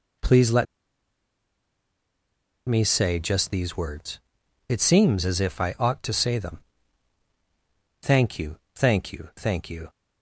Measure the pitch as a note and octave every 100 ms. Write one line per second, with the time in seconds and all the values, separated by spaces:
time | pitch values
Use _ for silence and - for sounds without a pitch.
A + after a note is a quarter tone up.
0 | _ _ - B2+ A#2 A#2+ - _ _ _
1 | _ _ _ _ _ _ _ _ _ _
2 | _ _ _ _ _ _ - A2+ G#2+ -
3 | F#2+ F2 E2 G2 - F#2+ F2 - D#2+ D2
4 | - - _ _ _ _ - A#2 - F3+
5 | G#3 G2 F2+ F2+ F#2+ - F2+ - A#2+ C3
6 | - A2 A#2+ A#2+ - - _ _ _ _
7 | _ _ _ _ _ _ _ _ _ _
8 | - C3+ A#2+ - D#2 D2+ _ - C3 G2+
9 | - C#2 D#2 - A2+ F2 - E2 D#2 _
10 | _ _